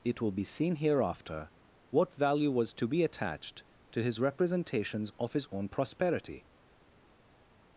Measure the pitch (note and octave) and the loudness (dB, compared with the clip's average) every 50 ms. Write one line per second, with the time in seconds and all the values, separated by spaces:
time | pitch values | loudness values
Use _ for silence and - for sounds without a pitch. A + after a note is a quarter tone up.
0 | - A#2+ A#2 - A#2 G#2+ F#2 G2 G2 - - - D3 F3 F3+ C#3+ D#3 D3+ D3 C#3 | -2 -2 -2 0 -2 0 0 0 -2 -2 0 0 0 0 0 2 2 2 4 4
1 | A2 F2+ E2+ - - - E2 D2+ D#2 - - - - - - - - - - D3 | 2 2 0 -4 -8 -8 -8 -8 -8 -12 -18 -20 -20 -20 -20 -20 -12 0 2 2
2 | F3+ F3+ - - C#3+ C#3 C#3+ D3 D3 D3 C3 A#2+ A#2 - - - B2 A2+ C#3 E3+ | 2 2 0 0 2 2 4 4 2 2 4 2 2 0 0 -4 -2 0 2 2
3 | E3 D3+ - - G#2+ F2+ D2+ - - - - - - - - - - - - A#2 | 2 0 0 -2 -2 -2 -2 -4 -8 -12 -12 -14 -20 -20 -20 -20 -20 -6 -4 -2
4 | A2 B2 A2+ A2 B2+ C#3 C#3 - F3+ E3+ F3+ F3+ E3 - - A2+ G2+ - - G#2+ | 0 0 0 2 0 0 2 0 0 0 2 -2 -2 -2 -2 -2 -2 -2 -4 -4
5 | G#2+ G#2 - - A#2+ A#2 - D3+ C3+ - - G2 G2+ G2 - - C3+ - - - | -4 -6 -4 -6 -6 -2 -2 -4 -4 -2 -6 -6 -6 -4 -2 -2 -2 -2 0 0
6 | F3+ F3+ D3+ G#2+ - - D2+ - - - - - - _ - _ - - _ - | 0 0 0 -2 -4 -8 -12 -12 -14 -20 -20 -20 -20 _ -20 _ -20 -20 _ -20
7 | - - - _ _ _ - _ - _ _ - - - - | -20 -20 -20 _ _ _ -20 _ -20 _ _ -20 -20 -20 -20